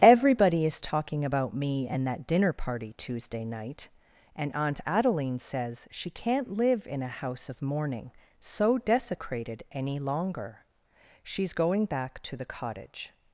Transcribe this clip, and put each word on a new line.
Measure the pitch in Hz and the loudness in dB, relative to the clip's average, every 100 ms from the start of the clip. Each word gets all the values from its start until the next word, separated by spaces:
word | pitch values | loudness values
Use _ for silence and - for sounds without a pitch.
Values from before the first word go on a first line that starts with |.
Everybody | 214 240 277 254 190 165 | 12 10 8 6 6 6
is | 156 - | 2 0
talking | - 151 - 151 | -2 -2 0 -2
about | 143 139 127 | 0 0 0
me | 123 143 139 127 | -2 -2 -2 -2
and | 131 131 | -2 -2
that | 123 | -4
dinner | 143 170 196 | 0 2 2
party | - - 120 113 - | 0 -4 -4 -8 -10
Tuesday | - 120 - 117 | -6 -6 -6 -8
night, | 113 113 110 147 - _ _ _ _ | -6 -6 -10 -12 -16 _ _ _ _
and | - 147 | -6 -4
Aunt | 147 151 143 | -2 -2 -2
Adeline | - 180 247 170 131 127 | 0 2 2 0 -2 -6
says | - 131 120 120 - | -6 -6 -6 -8 -14
she | - 175 | -12 -10
can't | - 233 262 254 208 | -6 -2 -2 -2 0
live | 247 240 - | 2 0 -2
in | 135 | -6
a | 127 - | -6 -6
house | 131 127 - | -6 -6 -10
of | 127 | -6
mourning | 139 147 151 120 120 - _ _ | -4 -2 -2 -6 -10 -20 _ _
so | - - 214 254 | -14 0 2 2
desecrated | 233 247 - 185 - 120 117 113 - | 2 0 0 -8 -4 -6 -6 -10 -8
any | 139 135 143 | -6 -4 -4
longer; | 139 147 190 160 104 107 _ _ _ _ - _ | -2 -2 -2 -6 -8 -12 _ _ _ _ -20 _
she's | - - 190 | -10 -4 -2
going | - 165 196 | 0 0 2
back | 214 139 127 - | 0 -2 -4 -8
to | - 123 | -12 -10
the | 131 | -10
cottage. | - 120 101 - - - _ _ | -6 -8 -8 -12 -14 -16 _ _